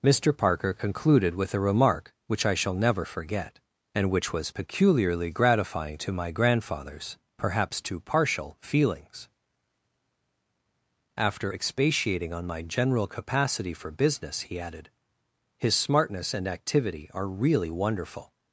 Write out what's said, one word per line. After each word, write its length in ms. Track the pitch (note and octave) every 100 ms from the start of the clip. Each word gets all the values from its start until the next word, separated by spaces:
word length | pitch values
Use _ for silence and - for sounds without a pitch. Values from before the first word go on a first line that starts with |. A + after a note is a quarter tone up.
Mister 300 | C3+ C#3 D#3
Parker 400 | C#3+ F#2+ F2 F#2+
concluded 640 | F#2 G#2 - D#3 C#3+ F2+
with 180 | F2 F#2+
a 60 | G2+
remark, 520 | G2 G#2 C3 E2+ - _
which 180 | _ A2
I 120 | G#2+
shall 180 | F#2 G2
never 320 | F#2 A#2 G2
forget, 540 | F#2+ - D#2 G#2 E2 _ _ _ _
and 160 | G#2 G2
which 240 | F#2 -
was 160 | E2+ D#2
peculiarly 800 | - F#2+ - G3 D3 F#2 F2 E2+
gratifying 680 | - B2 A2+ F#2+ E2+ D2+ D2+
to 160 | -
my 180 | F#2 E2+
grandfather's 840 | E2 A#2+ A#2+ - D2 C#2+ D2+ - - _ -
(perhaps 440 | G2+ G2 G2 -
too 180 | - F2+
partial) 580 | - D#3 D3+ - D2 -
feelings: 680 | - D3 C3+ D2+ - - - _ _ _ _ _ _ _ _ _ _ _ _ _ _ _ _ _ _ -
after 360 | G#2+ - G2+
expatiating 840 | - - - C#3+ D3 A2+ F#2 E2
on 120 | E2+ F2
my 160 | E2
general 460 | E2 - B2+ B2 G2+
capacity 640 | - - C3 C#3 - F#2
for 180 | D#2+ D#2+
business, 520 | D2+ D3 C#3+ D2+ -
he 180 | - F2
added, 320 | E2+ D#2+ - _ _ _ _ _ _ _
'his 180 | A#2 -
smartness 580 | - D3 - G2 F2
and 140 | G#2 F#2
activity 600 | F2 - D3 A2+ E2 D#2
are 140 | - G2
really 420 | F#2+ C3+ C#3+ E2
wonderful.' 640 | E2+ G#2 G2+ E2 - - _ _